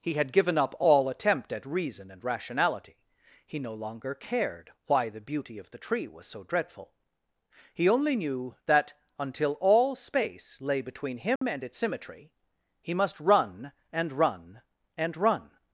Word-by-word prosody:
He 170 - -2
had 150 -3 -1
given 180 -4 +4
up 135 -3 +2
all 140 -5 +6
attempt 205 +10 0
at - - -7
reason 135 - -4
and 95 -1 -19
rationality; - - -1 0.5
he 150 - -7
no 115 -5 -7
longer 110 +5 -7
cared 170 - -4 0.2
why 115 - +3
the 110 0 -13
beauty 130 -3 -7
of - - -16
the - - -15
Tree - - -3
was - - -11
so - - -5
dreadful. - - -4 0.8
He 170 - +2
only 270 +7 +4
knew 130 - -4
that 150 -1 +4 0.2
until 145 +1 -2
all 225 +8 +6
space 255 -1 -2
lay 135 0 -1
between 130 -1 -8
him 255 - 0
and 140 - -4
its 125 0 -3
symmetry 475 - -3 0.5
he 170 - -5
must 190 -4 +1
run 140 - +3 0.2
and 165 -3 -2
run 110 - 0 0.3
and 160 0 -3
run. 225 +4 +1
150 Hz, 165 wpm, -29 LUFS, 125-195 Hz, 0.8 s, all